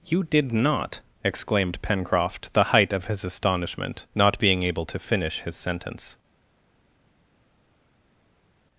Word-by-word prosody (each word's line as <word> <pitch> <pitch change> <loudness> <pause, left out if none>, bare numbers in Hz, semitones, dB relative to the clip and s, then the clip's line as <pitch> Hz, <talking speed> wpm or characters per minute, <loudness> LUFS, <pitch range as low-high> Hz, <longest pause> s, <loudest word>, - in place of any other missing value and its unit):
"You 175 +2 0
did 150 -5 +2
not!" 125 +7 0 0.2
exclaimed 95 -4 0
Pencroft, 95 -4 -1
the - - +5
height - - +5
of 95 -2 -2
his 105 -2 -3
astonishment, 90 -1 -2
not 100 0 +4
being 95 -3 +4
able 85 -2 -1
to - - -6
finish 80 +1 -2
his 85 - -7
sentence. 90 0 -5
95 Hz, 115 wpm, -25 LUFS, 90-110 Hz, 0.2 s, the